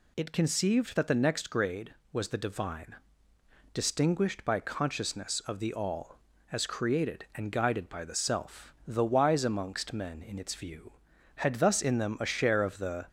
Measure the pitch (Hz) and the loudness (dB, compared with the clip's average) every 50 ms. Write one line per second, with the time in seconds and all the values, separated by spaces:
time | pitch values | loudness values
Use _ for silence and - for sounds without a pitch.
0 | _ _ _ - 160 - - - 165 151 - - - 190 220 247 233 - - - | _ _ _ -6 -6 -2 2 2 2 4 4 2 2 4 4 4 2 2 0 0
1 | 147 - 139 120 127 156 160 - - - - 117 104 92 90 98 113 - - _ | 2 4 4 4 4 4 2 0 -8 -2 0 0 2 2 0 -6 -10 -12 -16 _
2 | _ _ - 123 101 - - 101 107 104 95 - 104 92 82 80 - - - - | _ _ -4 -4 -2 -2 -4 -4 -4 -4 -2 -2 -4 -2 -4 -8 -10 -16 -18 -20
3 | _ _ _ _ _ _ _ _ _ _ - - - - _ 120 113 - - - | _ _ _ _ _ _ _ _ _ _ -20 -20 -20 -8 _ -2 -2 -2 2 2
4 | 147 160 175 165 196 190 - - _ - 113 98 - - - - 147 139 - - | 4 4 4 2 0 0 -2 -4 _ 0 0 0 -2 -4 -2 -2 -2 -2 -2 -4
5 | 107 - - 104 92 - - - - - 107 98 110 113 - 110 104 95 82 82 | -4 -4 -4 -6 -6 -6 -6 -6 -4 -6 -6 -4 -4 -4 -2 -2 -4 -2 -4 -6
6 | - - - _ _ _ _ _ _ _ - 117 - - - - 123 117 131 160 | -8 -14 -18 _ _ _ _ _ _ _ -4 -4 -4 -4 -4 -2 0 2 2 2
7 | 160 117 82 - - _ - - 107 104 104 120 113 120 117 107 87 - - 87 | 0 -2 -4 -10 -16 _ -8 -8 -6 -2 0 2 2 2 2 0 -4 -6 -10 -10
8 | 82 80 - - - - 120 92 - - - - - - - _ - - 113 117 | -10 -6 -4 -4 0 0 0 0 -2 -6 -16 -20 -20 -20 -20 _ -12 -4 0 2
9 | 117 113 120 131 139 151 160 143 127 120 107 101 95 95 95 - - - - 107 | 2 4 6 6 6 6 4 4 2 2 0 0 -2 -4 -6 -8 -6 -6 -4 -6
10 | 98 87 82 80 87 - 101 95 92 - - - 104 92 78 78 - - - _ | -6 -6 -8 -10 -10 -10 -8 -8 -6 -8 -8 -8 -8 -10 -10 -12 -16 -20 -20 _
11 | _ _ _ _ _ - _ - - 143 123 113 156 208 202 - - 139 123 117 | _ _ _ _ _ -20 _ -2 0 0 2 4 4 4 4 4 2 2 2 2
12 | 110 104 110 - 113 - - - 127 120 110 104 104 98 - 104 101 90 87 87 | 2 0 -2 -2 -4 -4 0 2 4 4 6 4 4 2 -2 -4 -4 -4 -4 -6
13 | 90 - | -6 -8